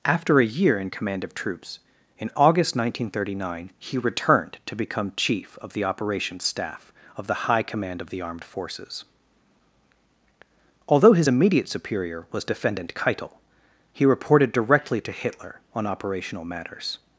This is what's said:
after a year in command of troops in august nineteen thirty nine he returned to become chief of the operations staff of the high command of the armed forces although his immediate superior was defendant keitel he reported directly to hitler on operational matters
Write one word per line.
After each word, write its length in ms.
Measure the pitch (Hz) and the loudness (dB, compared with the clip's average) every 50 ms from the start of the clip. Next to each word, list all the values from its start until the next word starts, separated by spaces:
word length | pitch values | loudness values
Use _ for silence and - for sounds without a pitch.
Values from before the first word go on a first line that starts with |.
| _ | _
after 340 | 147 151 165 - - 156 139 | 2 0 0 4 4 6 6
a 60 | 120 | 6
year 340 | 110 110 156 196 156 113 98 | 4 2 2 2 4 4 2
in 100 | 95 95 | -2 -6
command 340 | - - 107 101 98 95 92 | -6 -4 -4 -4 -2 -4 -6
of 120 | 85 - | -6 -8
troops 420 | - - 110 90 82 - - - - _ _ _ _ _ _ _ | -8 -6 -6 -6 -6 -10 -18 -20 -20 _ _ _ _ _ _ _
in 140 | - - 113 - | -10 -10 -8 2
august 400 | - 143 156 165 180 165 - - | 4 4 6 6 4 0 0 -2
nineteen 360 | 123 113 117 - - 123 101 | -2 -2 -2 -4 -4 -8 -6
thirty 340 | - 107 101 98 98 98 98 | -4 -4 -4 -4 -4 -6 -6
nine 240 | 90 85 85 87 90 _ | -6 -8 -10 -12 -16 _
he 220 | _ - - 131 127 | _ -12 -6 -6 -2
returned 580 | 113 120 - - - - 151 107 80 - - - _ | -2 -2 -2 0 4 6 4 4 4 -4 -14 -14 _
to 100 | - - | -10 -6
become 380 | 107 110 - - 113 104 98 92 | -6 -6 -4 -4 -4 -4 -4 -4
chief 440 | - - - 117 92 - - - - | -4 -2 -2 -2 -2 -4 -12 -18 -16
of 120 | - 101 - | -16 -10 -6
the 100 | 107 98 | -2 -2
operations 600 | 95 92 - 107 104 101 95 - - 90 90 - | -2 -2 -2 -4 -4 -2 -4 -4 -6 -8 -6 -8
staff 480 | - - - 87 78 - - - - _ _ - - - | -6 -6 -6 -8 -8 -10 -14 -20 -20 _ _ -20 -14 -12
of 100 | - 101 | -10 -6
the 180 | 101 98 - - | -4 -4 -4 0
high 160 | - 117 113 | 0 0 0
command 400 | 107 - - 107 98 92 90 90 | 0 -2 -4 -6 -6 -6 -8 -10
of 80 | 92 80 | -8 -8
the 100 | - 92 | -8 -8
armed 240 | 87 85 85 85 - | -8 -8 -10 -12 -14
forces 640 | - - 98 90 85 - - 95 - - - - _ _ _ _ _ _ _ _ _ _ _ _ _ _ _ _ _ _ _ _ _ _ _ _ _ _ _ - _ _ _ _ _ _ _ _ | -12 -10 -10 -8 -8 -10 -14 -14 -14 -14 -14 -14 _ _ _ _ _ _ _ _ _ _ _ _ _ _ _ _ _ _ _ _ _ _ _ _ _ _ _ -20 _ _ _ _ _ _ _ _
although 260 | - 147 143 156 226 214 | 2 4 8 8 8 8
his 160 | 170 156 | 8 6
immediate 400 | 143 123 127 131 190 185 131 95 | 4 4 4 4 4 4 2 0
superior 580 | - - 123 - - 113 98 90 85 82 82 85 _ | 0 -8 -8 -6 -4 -4 -4 -4 -4 -6 -10 -10 _
was 140 | - 104 - | -8 -8 -4
defendant 480 | - 110 - - 117 101 95 87 82 - | -4 -6 -2 -2 -2 -2 -2 -8 -10 -8
keitel 460 | - - 135 107 - - - _ _ _ _ _ _ _ _ _ _ _ _ | -2 -2 -2 -2 -2 -8 -14 _ _ _ _ _ _ _ _ _ _ _ _
he 140 | _ - 143 | _ 2 4
reported 480 | 135 127 - - - 147 147 139 117 - | 4 4 2 4 4 6 6 6 4 2
directly 480 | 123 110 110 143 143 - - 127 104 | -2 4 4 4 4 4 -2 -4 -4
to 100 | - - | -4 -6
hitler 480 | 98 - - 117 - - - - - - _ _ _ | -12 -6 -6 -6 -6 -6 -16 -18 -18 -18 _ _ _
on 100 | 117 107 | -4 -4
operational 600 | 104 95 - - 101 98 92 87 - - 90 82 | -4 -4 -4 -4 -4 -4 -4 -6 -8 -10 -10 -8
matters 540 | 85 87 85 82 - - - - - - - _ _ _ | -8 -10 -10 -10 -12 -14 -10 -10 -10 -10 -12 _ _ _